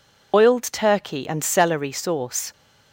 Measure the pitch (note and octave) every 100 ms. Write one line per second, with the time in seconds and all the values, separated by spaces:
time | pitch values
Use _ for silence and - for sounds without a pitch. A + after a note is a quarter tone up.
0 | _ _ _ G3+ A3+ B3 - - G#3+ G3+
1 | - C#3+ - D#3+ - - E3+ D#3 C#3 -
2 | - D#3 B2 - - _ _ _ _